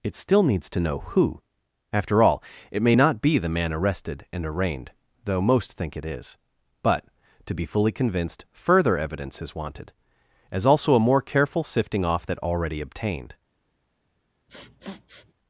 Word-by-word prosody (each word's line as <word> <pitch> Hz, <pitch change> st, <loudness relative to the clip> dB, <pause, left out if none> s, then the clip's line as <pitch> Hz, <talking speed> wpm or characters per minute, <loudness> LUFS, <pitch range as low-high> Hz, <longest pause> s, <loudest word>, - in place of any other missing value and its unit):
It -, -, -5 dB
still 200 Hz, +2 st, +4 dB
needs 95 Hz, -, 0 dB
to -, -, -2 dB
know 80 Hz, -5 st, -2 dB
who. -, -, 0 dB, 0.5 s
After -, -, +3 dB
all, -, -, +4 dB, 0.3 s
it 105 Hz, -, -3 dB
may 120 Hz, 0 st, +5 dB
not 130 Hz, -1 st, +5 dB
be 145 Hz, 0 st, +4 dB
the 85 Hz, -, -3 dB
man 85 Hz, -1 st, -2 dB
arrested 95 Hz, +3 st, -3 dB
and 85 Hz, -3 st, -6 dB
arraigned, 80 Hz, -5 st, -4 dB, 0.3 s
though 95 Hz, -2 st, -1 dB
most 120 Hz, 0 st, +2 dB
think 80 Hz, -6 st, -7 dB
it 80 Hz, 0 st, -8 dB
is. 80 Hz, -6 st, -8 dB, 0.5 s
But, -, -, +2 dB, 0.4 s
to -, -, -5 dB
be 85 Hz, 0 st, -5 dB
fully 105 Hz, +6 st, +1 dB
convinced, 95 Hz, -11 st, -3 dB
further 185 Hz, +2 st, +4 dB
evidence 75 Hz, -3 st, -6 dB
is -, -, -8 dB
wanted; -, -, -10 dB, 0.6 s
as 95 Hz, +7 st, 0 dB
also 145 Hz, +1 st, +6 dB
a 115 Hz, -2 st, +5 dB
more 135 Hz, +2 st, +5 dB
careful 145 Hz, +5 st, +1 dB
sifting 105 Hz, -, -1 dB
off 85 Hz, 0 st, -1 dB
that -, -, -3 dB
already 85 Hz, -3 st, -3 dB
obtained. 75 Hz, -4 st, -7 dB
95 Hz, 160 wpm, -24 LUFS, 80-125 Hz, 0.6 s, also